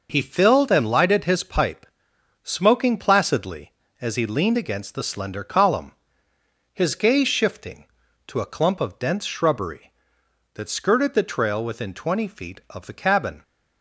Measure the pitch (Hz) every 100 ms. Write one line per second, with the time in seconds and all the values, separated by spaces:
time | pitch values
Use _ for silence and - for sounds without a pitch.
0 | _ 147 - - 202 269 277 175 110 120
1 | 175 202 - 185 - - 113 - _ _
2 | _ _ _ _ - - 196 247 254 214
3 | - 196 - 127 95 80 76 _ _ _
4 | 120 110 110 113 202 233 90 101 101 -
5 | - - 98 95 - 180 202 110 71 _
6 | _ _ _ _ _ _ _ - 170 -
7 | 214 277 262 - 220 - 90 65 _ _
8 | _ _ - 123 98 - 165 190 113 -
9 | 123 196 - - 160 120 90 71 _ _
10 | _ _ _ _ _ - 104 - - 247
11 | 277 226 190 - 110 104 117 110 104 90
12 | 160 196 185 - 87 92 _ 95 - -
13 | 190 196 107 78 _ _ _ _